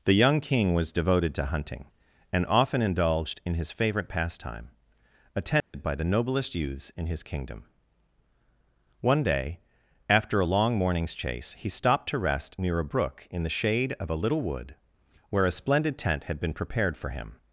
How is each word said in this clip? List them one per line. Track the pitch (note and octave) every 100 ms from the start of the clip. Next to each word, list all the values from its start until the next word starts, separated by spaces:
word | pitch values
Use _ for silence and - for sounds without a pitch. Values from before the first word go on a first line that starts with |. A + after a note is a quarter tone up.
The | -
young | G2 B2+ D3+
King | - B2+ G2
was | E2+ D#2+
devoted | F2 E2 F2+ E2
to | D2
hunting, | C2+ D2+ C#2+ - - _ _ _ _
and | F#2 F2+
often | A2 C3+ C3+
indulged | A2 F2 E2 D#2+ D#2+ -
in | F2+
his | E2 D#2
favourite | - A2+ G#2 F2
pastime, | E2+ E2 - B1+ A1+ B1 _ _ _ _ _ _
attended | G2+ - D3+ - C#2
by | D2+
the | D2
noblest | E2 G#2 A#2+ C3 C3
youths | F2 C#2+ C2+ - -
in |
his | E2 D#2+
kingdom. | - D2 B1 A1 - _ _ _ _ _ _ _ _ _ _ _ _ _
One | A#2 D3
day, | A#2 C#2 C2+ F2+ _ _ _ _ -
after | G#2 - G#2
a |
long | F2 F#2+ A2+
morning's | A2+ F#2 F2 E2
chase | - C2+ A#1+ - -
he | G2+
stopped | - B2+ C#3 -
to | C#3
rest | F2 C#2+ - -
near | F#2 E2+
a |
brook | D2+ C3 D2 - -
in | F2+
the | E2
shade | - G#2+ A2+ C3 -
of | E2
a |
little | D#2+ G#2+ D#3
wood, | G2+ C2 A#1+ - _ _ _ _ _
where | G2+
a | F#2
splendid | - - C#3+ D#3 C3
tent | F#2 D2+
had | - D2+
been | E2
prepared | D#2 E2 A#2 G2 D2+
for | -
him. | C2 A1 - _